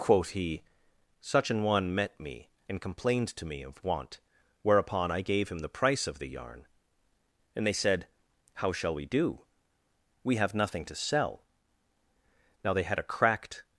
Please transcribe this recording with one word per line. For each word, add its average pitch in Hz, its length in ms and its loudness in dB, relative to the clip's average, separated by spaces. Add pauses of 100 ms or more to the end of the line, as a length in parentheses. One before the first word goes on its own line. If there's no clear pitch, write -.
Quoth 95 300 4
he, 85 320 -4 (560)
"Such - 320 0
an 110 100 0
one 101 320 2
met 101 260 -4
me 67 300 -12 (200)
and 98 100 -6
complained 120 560 -2
to - 80 -10
me 73 180 -8
of 67 220 -14
want; 80 380 -4 (400)
whereupon 98 500 4
I 87 80 0
gave 101 300 0
him 85 100 -6
the 78 160 -8
price 135 320 2
of - 120 -8
the 69 80 -8
yarn." 65 400 -14 (840)
And 110 140 0
they 101 60 2
said, 95 340 0 (460)
"How 95 180 -2
shall 85 220 -2
we 73 120 -4
do? 127 360 0 (840)
We 123 140 2
have 101 160 0
nothing 101 320 -2
to - 100 -12
sell." - 480 -2 (1200)
Now 98 80 2
they 92 120 2
had 92 140 0
a 85 60 -4
cracked - 600 0 (140)